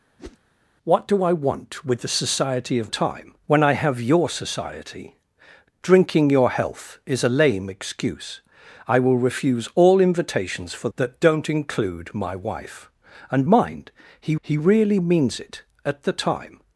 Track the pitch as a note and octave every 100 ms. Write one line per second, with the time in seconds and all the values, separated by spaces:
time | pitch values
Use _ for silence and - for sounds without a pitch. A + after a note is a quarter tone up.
0 | _ _ - _ _ _ _ _ - F#3+
1 | - G3+ F3+ F3 C3+ - - - C3+ A#2+
2 | C3 - B2 - C3+ B2+ - B2 G#2 -
3 | E3 C#2+ - _ - D3+ D3 B2 D3+ A#2+
4 | A#2 E3+ D3 - A#2+ - D#2+ D2+ - F#2
5 | - _ _ _ - - _ _ - F#3
6 | F3+ E3 D3 C#3 B2 - F#2 - - -
7 | - B2+ B2+ C3 D3+ G2 F#2+ F#2 - -
8 | B2 D#2 - - _ _ - - - B2+
9 | B2+ B2 B2 - C#3+ A#2+ A2+ - F3 F#3+
10 | F#3 E3+ - A#2 F#2 - F2 - A#2+ -
11 | C3 _ E3 D#3 C#3+ D#3 D3 - G2 F2
12 | E2+ G#2+ F2+ F#2 G#2 E2 - - - _
13 | _ - - C3+ C3+ A3+ E2 D2+ - _
14 | - _ - D#3 - D3+ E3 A3 G#3+ G3+
15 | E3+ F3 B2 - - - _ _ C#3+ C#3
16 | - F3+ F3 E2 - - _